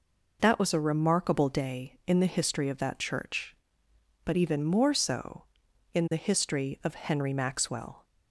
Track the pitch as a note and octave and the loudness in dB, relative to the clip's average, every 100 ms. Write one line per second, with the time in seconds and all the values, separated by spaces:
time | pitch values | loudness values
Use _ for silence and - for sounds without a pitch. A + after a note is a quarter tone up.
0 | _ _ _ _ G#3+ A#3 F#3+ E3 D3+ D3+ | _ _ _ _ 4 4 2 2 2 2
1 | D#3+ F3 - D#3+ C#3 C#3+ C3+ B2+ C3 _ | 4 2 2 2 2 0 -4 -8 -10 _
2 | - F3+ F3+ - D#3 - C#3 C3+ C3+ - | 2 2 4 0 -2 -2 -2 -2 -4 -4
3 | - C3 - - - _ _ _ _ _ | -6 -6 -6 -8 -10 _ _ _ _ _
4 | _ _ - E3+ E3 D3 D3+ G3 C#4 C#4 | _ _ -2 0 2 0 2 2 2 2
5 | - B2 - - _ _ _ _ _ F3 | -2 -4 -6 -14 _ _ _ _ _ -2
6 | E3+ D#3+ - G3 - D3 C3+ C#3 - - | 0 -2 0 0 0 -2 -4 -6 -8 -8
7 | - D3 C#3 C#3 C3 C3+ - A#2+ - - | -2 -2 0 -2 -2 -2 -4 -4 -10 -16
8 | _ _ _ | _ _ _